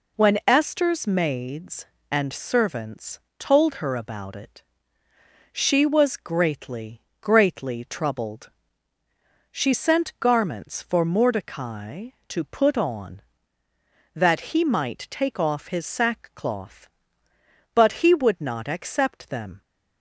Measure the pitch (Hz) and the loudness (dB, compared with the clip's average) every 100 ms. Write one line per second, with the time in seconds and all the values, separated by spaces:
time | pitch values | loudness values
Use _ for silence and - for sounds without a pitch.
0 | _ - 208 208 - 262 302 - 349 339 | _ 2 4 4 4 4 2 -2 -2 0
1 | - 185 160 127 123 147 180 - - _ | -2 0 0 -2 -6 -10 -12 -18 -18 _
2 | _ 143 139 - - 247 214 123 110 - | _ -2 -2 -6 -2 0 0 -4 -8 -12
3 | - - _ _ - 285 320 - 147 123 | -16 -18 _ _ 4 4 4 0 -4 -4
4 | 113 107 98 101 - - _ _ _ _ | -6 -8 -8 -12 -14 -20 _ _ _ _
5 | _ _ _ _ _ - - 277 285 302 | _ _ _ _ _ -4 0 2 4 4
6 | 285 - - 165 170 143 - 120 110 117 | 2 0 -4 0 0 0 -8 -8 -8 -14
7 | _ _ - 220 196 - 131 120 120 - | _ _ 2 4 4 0 -8 -6 -8 -4
8 | 151 135 110 107 - _ _ _ _ _ | -4 -2 -6 -8 -18 _ _ _ _ _
9 | _ _ _ _ _ - 269 254 - 330 | _ _ _ _ _ -4 0 0 2 2
10 | 330 _ 185 233 196 107 - - - 175 | 0 _ 2 2 0 -6 -10 -16 -2 0
11 | 170 190 247 226 - - 123 107 104 151 | 2 2 2 0 -6 -8 -8 -8 -10 -10
12 | 240 _ _ 180 160 - 277 262 151 110 | -14 _ _ -8 -6 0 2 2 -2 -4
13 | 95 98 _ _ _ _ _ _ _ _ | -10 -16 _ _ _ _ _ _ _ _
14 | _ 156 175 165 - 320 330 190 131 - | _ 0 2 2 0 0 2 0 -2 -6
15 | - - 277 - 156 147 - 180 - - | -14 -4 -4 0 0 -2 -6 -8 -6 -2
16 | 233 233 - - 135 104 95 - - _ | -2 -2 -14 -8 -6 -6 -10 -18 -20 _
17 | _ _ _ _ _ _ _ - 220 - | _ _ _ _ _ _ _ 4 4 6
18 | 339 339 254 190 143 117 113 170 - - | 4 6 4 2 -4 -4 -4 -6 -6 -2
19 | 269 _ - 123 104 85 _ _ _ _ | -2 _ -10 -8 -8 -14 _ _ _ _